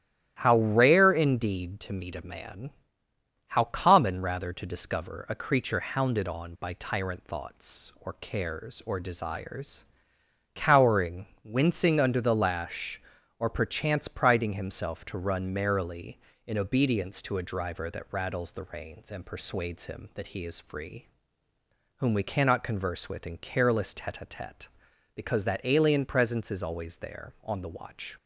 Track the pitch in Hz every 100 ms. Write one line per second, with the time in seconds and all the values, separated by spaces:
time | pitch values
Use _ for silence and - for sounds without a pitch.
0 | _ _ _ - 127 117 110 107 127 175
1 | 190 160 143 123 113 92 87 101 - 95
2 | 90 85 82 - - - 135 _ _ _
3 | _ _ _ _ _ - 117 - 170 190
4 | 107 92 92 90 90 85 90 90 - 87
5 | 90 85 - - - 131 - 113 - -
6 | 131 110 90 85 85 85 90 90 - 104
7 | 92 90 - 76 - - - - - _
8 | - - - 107 87 80 113 - - 95
9 | 90 82 82 82 - 127 143 - - _
10 | _ _ _ _ _ - - 143 123 104
11 | 85 87 104 _ 110 117 160 - 175 151
12 | 127 123 120 110 95 87 85 - - -
13 | - _ _ _ 117 - 113 - 156 151
14 | - - 131 120 110 98 95 - 85 82
15 | - 98 95 95 92 98 101 98 87 87
16 | 104 - _ _ - 107 98 127 139 110
17 | 90 - - 98 90 92 87 87 82 -
18 | - 98 92 90 87 - 92 78 78 78
19 | - 98 - - - 98 87 87 - 85
20 | - - 92 98 85 - - 78 85 110
21 | _ _ _ _ _ _ _ _ _ _
22 | 127 104 - - 135 123 - 104 90 85
23 | - 85 85 85 - - 123 113 98 -
24 | - - - - - - - _ _ _
25 | _ - - 117 98 95 127 147 156 143
26 | 135 131 117 117 - 95 87 85 82 -
27 | 80 - - _ - 98 87 92 - -
28 | - -